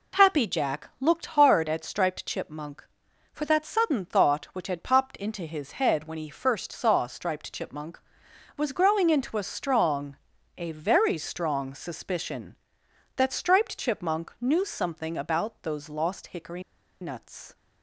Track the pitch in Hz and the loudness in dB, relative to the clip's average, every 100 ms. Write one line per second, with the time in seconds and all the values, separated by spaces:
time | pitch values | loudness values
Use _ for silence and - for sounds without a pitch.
0 | _ - 392 302 214 170 139 143 - _ | _ 6 6 6 0 0 -2 -4 -10 _
1 | 277 330 - - 285 185 156 160 - - | 2 2 0 6 8 6 2 -4 -4 0
2 | 185 180 - 202 - 156 147 143 _ _ | 0 0 -6 -6 -6 -8 -8 -10 _ _
3 | _ _ _ - 302 311 - 440 466 233 | _ _ _ -8 0 0 2 0 2 0
4 | 180 202 151 147 - 185 - 175 - 262 | 2 4 4 4 -2 -10 -6 -8 2 2
5 | 262 - 208 202 160 156 139 - 262 156 | 2 -8 -8 -6 -6 -6 -8 0 2 2
6 | 147 160 151 - 262 220 - - 233 170 | -2 -8 -8 -4 -2 -2 -6 -2 2 2
7 | 123 - 175 151 - - 165 143 151 - | 0 -4 -6 -6 -8 -10 -8 -8 -10 -12
8 | _ _ _ - - - 285 262 381 427 | _ _ _ -20 -20 -4 -4 2 4 4
9 | 339 302 - 214 190 - 277 254 170 143 | 4 4 0 -4 -4 -6 0 2 4 0
10 | 143 139 _ _ _ - 170 156 165 302 | -4 -12 _ _ _ -8 -8 -4 2 4
11 | 427 165 - - 165 139 135 139 - 160 | 4 0 -6 -4 0 0 -4 -8 -10 -10
12 | - 175 - 135 92 - _ _ _ _ | -4 -4 -4 -8 -8 -16 _ _ _ _
13 | _ - 262 - - 381 466 - - 214 | _ -2 0 0 2 2 2 -4 -4 -2
14 | 170 160 165 _ 247 330 392 - 180 160 | -2 -2 -4 _ 0 0 0 -2 -4 -4
15 | 160 165 147 160 214 _ 165 151 147 151 | -6 -6 -2 -2 -2 _ -6 -6 -6 -2
16 | 165 190 - 175 - 175 - _ _ _ | -2 -4 -12 -12 -10 -10 -10 _ _ _
17 | 170 123 - - - _ _ _ | -10 -10 -12 -18 -18 _ _ _